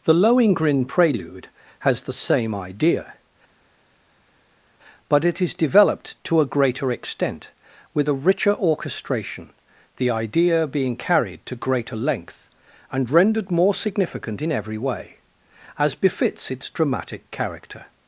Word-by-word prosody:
The 160 - +5
Lohengrin 175 - +4
Prelude 165 +2 0 0.3
has - - +1
the - - -7
same 110 -2 0
idea, 100 - -1 1.9
but 145 +2 +4
it 175 +2 0
is 180 - -1
developed 190 +6 +3
to 165 -2 +3
a 150 - +3
greater 135 -2 +1
extent, - - -5 0.4
with 150 -1 0
a 145 - +3
richer 190 +8 +2
orchestration, 165 -7 -3 0.4
the 125 -1 +1
idea 160 +9 +1
being 130 -4 -2
carried - - 0
to 125 - -7
greater 125 -1 -2
length, 110 - -4 0.4
and 130 -2 -1
rendered 195 +5 +4
more 180 +3 +3
significant 190 - -3
in 160 +1 -1
every 110 -4 -4
way, 125 -2 -5 0.5
as 145 -1 +1
befits 190 -7 0
its 130 0 -6
dramatic 135 - -3
character. - - -7
145 Hz, 125 wpm, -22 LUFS, 125-175 Hz, 1.9 s, The